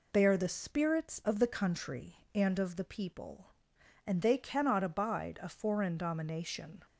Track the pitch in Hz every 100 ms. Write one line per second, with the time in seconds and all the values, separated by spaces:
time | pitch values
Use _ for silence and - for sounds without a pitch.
0 | _ 208 196 190 185 - - 294 302 320
1 | - - - 208 240 - 190 175 - 127
2 | 170 - _ 202 196 190 185 175 185 -
3 | 185 - - - - _ _ _ - _
4 | - 180 220 254 - 277 285 202 185 165
5 | 214 175 85 - 175 - 214 208 190 165
6 | 175 160 156 160 170 - - 170 -